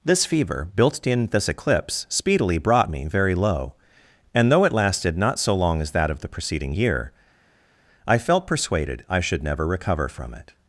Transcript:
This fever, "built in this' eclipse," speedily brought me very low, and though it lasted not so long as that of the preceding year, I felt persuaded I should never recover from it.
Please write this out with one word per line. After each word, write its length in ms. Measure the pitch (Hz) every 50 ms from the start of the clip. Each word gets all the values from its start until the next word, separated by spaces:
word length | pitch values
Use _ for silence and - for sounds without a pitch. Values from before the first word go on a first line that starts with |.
| _
This 220 | 156 185 180 -
fever, 420 | - 165 156 127 87 71 65 80 90 95
"built 300 | 107 117 147 - - -
in 200 | 131 123 123 117
this' 200 | 107 - 104 -
eclipse," 580 | - 80 - - 151 123 80 - - - - - _
speedily 480 | - - - 196 196 185 113 90 85
brought 340 | 80 73 107 117 123 101 82
me 160 | 80 67 69
very 300 | 78 87 98 98 95 92
low, 400 | 87 98 107 90 69 65 65 - _ _ _ _ _ _ _ _ _ _ _ -
and 180 | 120 117 120
though 140 | 143 180 202
it 80 | 175 -
lasted 440 | 113 101 98 95 - - 90 80
not 220 | 87 101 120 - -
so 140 | - 113 101
long 260 | 92 90 87 82 80
as 100 | 78 73
that 180 | - 87 80 76
of 120 | 76 73
the 80 | - -
preceding 440 | - - - - 80 73 69 67 73
year, 400 | 92 120 120 78 62 60 - _ _ _ _ _ _ _ _ _ _ _ _ _ _ _ _ _ _ _
I 100 | - 113
felt 300 | 117 - - 170 185 185
persuaded 560 | - 165 147 - - 95 82 76 69 65 - - _
I 100 | 92 90
should 240 | 85 - 92 73 73
never 240 | 73 73 73 80
recover 400 | 80 92 92 - 104 87 76 73
from 260 | - - - - 60 58
it. 200 | 55 - - _ _ _